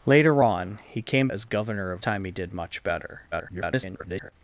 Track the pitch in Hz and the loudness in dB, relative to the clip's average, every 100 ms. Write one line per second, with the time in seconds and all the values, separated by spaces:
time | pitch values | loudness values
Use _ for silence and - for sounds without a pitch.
0 | - 143 156 143 120 92 92 104 - 117 | 6 6 8 6 4 2 -4 -10 -8 -8
1 | 113 135 135 101 - 104 110 104 92 90 | 0 2 2 -2 -2 -2 -2 -4 -4 -2
2 | 113 104 95 90 87 90 82 - - 82 | -2 -2 -4 -6 -6 -6 -8 -6 -4 -4
3 | - - - 85 - 90 87 127 92 95 | -6 -14 -6 -6 -6 -6 -2 -2 -2 -8
4 | 90 92 - _ | -6 -6 -8 _